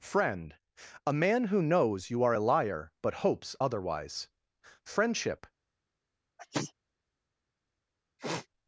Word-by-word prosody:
FRIEND. 80 Hz, -3 st, 0 dB, 0.5 s
A 145 Hz, -, +2 dB
man 195 Hz, -, +4 dB
who 210 Hz, -2 st, +2 dB
knows 115 Hz, -, +3 dB
you 120 Hz, +1 st, +1 dB
are 120 Hz, -1 st, +5 dB
a 115 Hz, -, +3 dB
liar, 80 Hz, -6 st, +1 dB
but -, -, -1 dB
hopes -, -, -1 dB
otherwise. -, -, -3 dB, 0.5 s
FRIENDSHIP. 220 Hz, +2 st, 0 dB
140 Hz, 90 wpm, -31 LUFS, -, 0.5 s, are